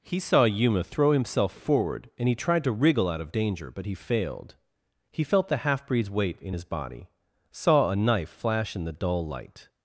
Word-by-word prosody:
He 180 - -4
saw 180 - +5
Yuma 110 -3 +3
throw 145 - +2
himself 135 -5 +1
forward - - -1
and 120 - -1
he 125 - +3
tried 170 +6 +1
to 130 - +2
wriggle 120 - +3
out 80 -2 -3
of 80 -1 -10
danger, 105 -6 -3
but 95 - -10
he 100 -2 -5
failed. 95 +3 -4 0.6
He 155 - -2
felt 190 +5 +2
the - - +1
half 140 -2 -1
breed's 120 -6 -1
weight 100 -4 -2
in 95 -2 -7
his 85 -1 -6
body, 70 -9 -8 0.4
saw - - +4
a 100 - -1
knife 105 -5 +1
flash 110 -1 -3
in 90 - -4
the 80 - -6
dull 90 +1 -2
light. 65 -5 -12
105 Hz, 205 wpm, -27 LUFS, 90-125 Hz, 0.6 s, saw